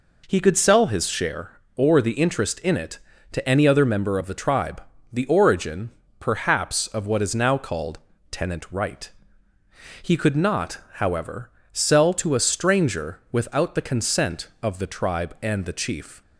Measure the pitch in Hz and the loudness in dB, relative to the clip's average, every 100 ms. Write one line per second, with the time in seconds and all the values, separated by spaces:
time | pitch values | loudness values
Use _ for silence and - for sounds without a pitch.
0 | _ _ - 190 190 185 - 214 196 98 | _ _ -2 4 4 4 6 6 4 0
1 | - - 85 73 90 _ _ - 143 165 | -2 -2 -4 -4 -12 _ _ 0 4 4
2 | 117 117 170 - 104 - 185 135 80 - | 2 0 0 0 -4 -2 -2 -2 -4 -14
3 | - _ _ - 131 131 147 139 135 101 | -20 _ _ -6 0 4 6 6 4 2
4 | 101 95 90 92 - 135 78 - - - | 0 -2 -2 -4 0 0 -2 -8 -18 -20
5 | - 117 131 170 196 92 80 82 117 _ | -10 -6 0 4 6 4 -2 -8 -10 _
6 | _ _ - 110 - 143 92 - - 110 | _ _ -4 -2 0 0 0 -6 -4 -6
7 | 101 107 101 113 123 139 - 85 80 80 | -2 -2 0 0 0 0 -2 -6 -6 -10
8 | _ _ _ - 90 85 - 92 101 - | _ _ _ -6 -4 -6 -6 -4 -4 -6
9 | - - _ _ _ _ _ _ - - | -18 -20 _ _ _ _ _ _ -20 -14
10 | - 170 156 143 196 156 85 - - - | -2 2 2 2 0 -2 -6 -10 -18 -4
11 | 98 85 80 - 123 _ _ - - 151 | -2 -2 -6 -12 -14 _ _ -6 2 4
12 | 165 180 165 127 - - 175 196 151 90 | 4 0 0 0 0 0 2 2 2 -2
13 | 76 - _ 120 - 135 175 - - 123 | -8 -12 _ -4 -2 -2 0 -2 -2 -2
14 | - - 120 85 - _ 113 90 95 - | 0 0 -2 -4 -14 _ -6 -6 -8 -4
15 | 98 85 87 - 110 101 90 - - 80 | -2 -2 -6 -6 -4 -4 -4 -6 -6 -8
16 | - - _ | -10 -20 _